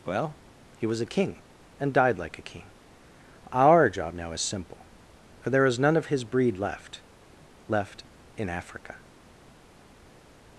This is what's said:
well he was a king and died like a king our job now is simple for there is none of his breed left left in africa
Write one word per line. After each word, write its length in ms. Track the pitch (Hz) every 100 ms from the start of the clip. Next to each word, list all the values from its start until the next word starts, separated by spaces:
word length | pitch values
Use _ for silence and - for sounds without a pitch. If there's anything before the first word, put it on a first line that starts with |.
well 360 | - 101 151 151 - - -
he 120 | - 110
was 140 | 113
a 40 |
king 360 | 117 - 170 82 - - - -
and 140 | 143
died 240 | 135 127 90
like 220 | 80 -
a 80 | -
king 180 | - - - - - - - - - -
our 380 | 127 139 170 131
job 240 | 98 82
now 180 | 85 82
is 100 | 80
simple 440 | - 101 82 - - - - - - -
for 100 | 120
there 160 | 135
is 140 | 135 120
none 180 | 143 160
of 100 | 151
his 160 | 143
breed 340 | 113 127 123 92
left 460 | 98 76 - - - - - - - - -
left 360 | 107 98 - - - - -
in 120 | 98
africa 480 | 87 - - - - - - - - - - - - - - - - - - -